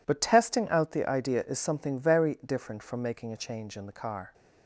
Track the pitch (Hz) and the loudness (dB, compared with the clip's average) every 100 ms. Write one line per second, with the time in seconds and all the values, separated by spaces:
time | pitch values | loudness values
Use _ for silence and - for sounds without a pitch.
0 | - 143 - 226 226 254 202 165 156 156 | -2 -2 6 6 6 -2 2 2 2 -2
1 | - 135 131 120 - 135 - 151 147 131 | 0 0 0 -2 -2 -4 -2 -4 -4 0
2 | 151 160 160 - 120 131 - 107 - 123 | 4 4 4 -2 -4 -6 -4 -12 -8 -6
3 | 120 117 117 110 - 113 107 104 101 - | -4 -6 -10 -10 -8 -8 -10 -12 -12 -10
4 | 113 101 92 _ _ _ | -8 -8 -12 _ _ _